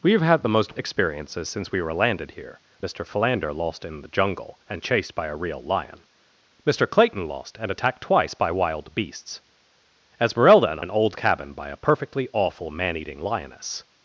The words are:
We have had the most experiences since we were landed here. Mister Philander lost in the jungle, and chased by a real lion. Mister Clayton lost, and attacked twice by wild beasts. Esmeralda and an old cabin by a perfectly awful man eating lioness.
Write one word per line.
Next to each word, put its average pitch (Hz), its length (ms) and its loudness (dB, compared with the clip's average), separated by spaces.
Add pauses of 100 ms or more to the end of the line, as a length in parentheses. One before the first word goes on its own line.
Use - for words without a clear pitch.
We 190 100 6
have 202 100 4
had 165 180 6
the 117 80 0
most 107 300 2
experiences 80 720 -4
since 98 220 -6
we 95 100 0
were 82 140 -4
landed 90 380 0
here. - 260 -16 (220)
Mister - 240 -8
Philander 104 480 0
lost 80 320 -4
in 80 160 -10
the - 80 -18
jungle, - 500 -2 (100)
and 87 140 -8
chased 107 320 -2
by 80 120 -4
a 76 100 -6
real 76 260 -6
lion. 80 380 -2 (640)
Mister 135 200 2
Clayton 104 440 2
lost, 69 320 -10
and 104 100 -4
attacked 123 300 -2
twice 165 340 2
by 87 160 0
wild 82 420 -2
beasts. - 480 -8 (760)
Esmeralda 123 500 6
and 78 120 -6
an 87 100 -6
old 107 240 2
cabin 71 380 -2
by 71 160 -10
a 71 80 -10
perfectly 139 560 0
awful 90 380 0
man 85 260 -2
eating 76 240 -10
lioness. 82 640 -6 (200)